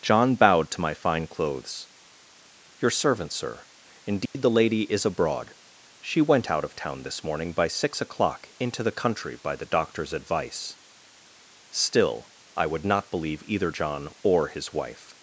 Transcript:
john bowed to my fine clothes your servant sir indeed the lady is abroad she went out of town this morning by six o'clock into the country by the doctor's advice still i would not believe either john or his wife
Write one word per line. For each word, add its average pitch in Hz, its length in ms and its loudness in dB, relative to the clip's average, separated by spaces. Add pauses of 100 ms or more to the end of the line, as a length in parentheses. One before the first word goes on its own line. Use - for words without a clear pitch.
john 120 340 4
bowed 92 360 6
to - 100 -6
my 78 140 0
fine 82 320 0
clothes - 600 -6 (920)
your 123 100 2
servant 107 420 0
sir - 340 -8 (420)
indeed 101 340 -4
the 127 80 4
lady 113 340 4
is 104 220 -2
abroad 82 480 0 (460)
she - 220 -2
went 147 280 4
out 76 160 0
of 73 100 -12
town 67 280 -8
this - 200 -8
morning 82 300 -4
by 85 140 2
six - 340 -2
o'clock - 480 -2 (100)
into 123 220 -4
the 117 100 0
country 104 500 -2
by 73 140 -4
the 60 120 -10
doctor's 80 460 -2
advice 73 640 -6 (920)
still 69 600 0 (280)
i 85 80 2
would 78 180 -4
not 101 280 0
believe 78 340 -4
either 92 240 -2
john 73 420 -4 (140)
or 87 240 4
his - 260 -10
wife 64 500 -8